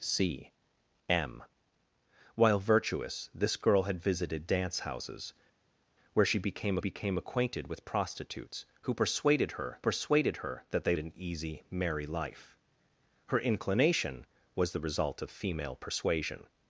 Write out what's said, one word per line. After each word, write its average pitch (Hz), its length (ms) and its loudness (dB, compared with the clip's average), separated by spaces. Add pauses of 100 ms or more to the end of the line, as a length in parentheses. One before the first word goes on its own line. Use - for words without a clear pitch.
C. - 460 0 (580)
M: 67 360 0 (880)
while 113 240 6
virtuous, 98 800 2
this 98 200 0
girl 101 280 4
had 92 180 -2
visited 85 460 -2
dance 92 320 0
houses, 62 540 -8 (800)
where 104 100 8
she 104 140 2
became 95 400 0
became 92 400 0
acquainted 90 500 -2
with - 160 -8
prostitutes, - 840 -6 (180)
who 120 120 -2
persuaded 123 640 2
her - 220 -8
persuaded 135 640 2
her 65 260 -8
that 87 120 0
they 87 160 4
an 78 160 -6
easy, 80 560 -6
merry 85 340 -2
life; 76 520 -8 (680)
her 123 120 0
inclination 107 880 0 (300)
was 90 160 2
the 82 80 -2
result 76 420 -2
of 76 80 -8
female 76 460 -4
persuasion. - 720 -4 (220)